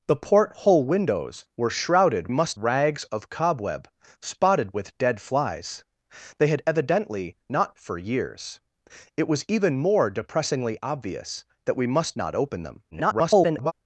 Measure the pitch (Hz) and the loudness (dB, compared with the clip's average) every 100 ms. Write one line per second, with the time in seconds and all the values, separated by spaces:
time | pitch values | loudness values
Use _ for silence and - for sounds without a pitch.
0 | - 143 - 208 214 - 208 170 127 190 | 0 -2 4 4 4 2 4 6 4 0
1 | 170 95 65 - - - 117 - - 175 | 0 -2 -4 -12 -16 -2 -2 -2 2 4
2 | 185 101 85 131 165 104 113 131 151 147 | 4 2 -2 -2 -2 -2 0 2 0 -2
3 | - 110 - - 165 147 101 71 - _ | -8 -8 -8 -2 -2 0 -4 -6 -10 _
4 | _ _ - - 190 190 101 101 95 _ | _ _ -16 0 2 2 0 -6 -8 _
5 | 123 110 - 131 127 80 90 - _ _ | 0 0 -2 -2 -2 -6 -10 -16 _ _
6 | _ - - _ 151 151 - 156 135 180 | _ -20 -20 _ 2 2 0 0 2 0
7 | 214 104 90 - _ 139 196 _ - 87 | 0 -6 -8 -12 _ -2 -2 _ -8 -8
8 | 95 127 73 50 - - _ _ _ - | -2 -2 -2 -8 -16 -16 _ _ _ -20
9 | - - 160 143 - 214 190 131 170 208 | -10 -4 0 -2 0 0 2 2 2 2
10 | 113 98 104 165 151 139 120 107 127 147 | 2 -2 -4 -4 -2 -2 -2 -4 -6 -6
11 | 107 69 - - _ _ - 127 123 143 | -6 -10 -10 -16 _ _ -4 -2 0 0
12 | 165 - 85 85 139 95 78 - _ 80 | -2 -6 -4 -2 -4 -6 -10 -16 _ -4
13 | 190 110 165 208 170 151 143 - | -2 0 4 4 4 0 -4 -6